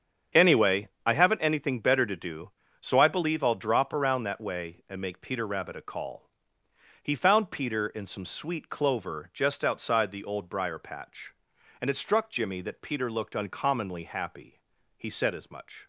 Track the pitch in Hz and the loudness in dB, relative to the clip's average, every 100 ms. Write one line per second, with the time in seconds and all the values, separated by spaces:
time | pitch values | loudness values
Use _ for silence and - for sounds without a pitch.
0 | _ _ _ 165 180 131 101 95 107 _ | _ _ _ 6 8 8 6 4 -2 _
1 | 113 120 180 214 156 151 143 123 127 131 | 0 4 4 4 0 0 -2 0 2 2
2 | 113 90 92 78 85 _ _ _ - 131 | 2 -2 -6 -8 -12 _ _ _ 0 4
3 | 151 180 160 156 131 110 107 117 139 147 | 4 4 -2 0 0 0 2 2 2 0
4 | 139 131 107 98 107 90 85 85 _ 95 | 0 0 -2 -4 -4 -4 -6 -12 _ -8
5 | 95 90 - 127 107 98 87 80 - 87 | -8 -8 -8 -6 -4 -4 -6 -10 -10 -8
6 | 71 57 _ _ _ _ _ _ - _ | -8 -10 _ _ _ _ _ _ -20 _
7 | - 143 185 214 202 - 127 110 104 110 | -6 2 6 4 2 -6 -2 -2 -2 -4
8 | 101 - 90 - 151 170 - - 143 123 | -8 -8 -8 -8 -6 -8 -8 0 2 2
9 | 92 78 78 - 139 - 139 110 - 117 | -4 -10 -10 0 0 2 -2 -2 0 2
10 | 104 101 101 104 90 98 90 80 - 73 | 2 -2 -4 -4 -4 -4 -2 -4 -10 -12
11 | 62 - - _ _ _ _ _ 131 135 | -12 -16 -18 _ _ _ _ _ -4 -4
12 | - 214 214 - 104 92 90 - - 143 | 0 0 0 -4 -4 -4 -8 -10 -8 -4
13 | 123 113 107 113 101 - 143 131 101 87 | -2 -2 -4 -4 -6 -2 0 0 -2 -6
14 | 82 98 87 - 58 _ _ _ _ _ | -8 -6 -8 -10 -20 _ _ _ _ _
15 | 107 - 120 85 - 69 - - | -8 -2 -2 -4 -12 -16 -16 -20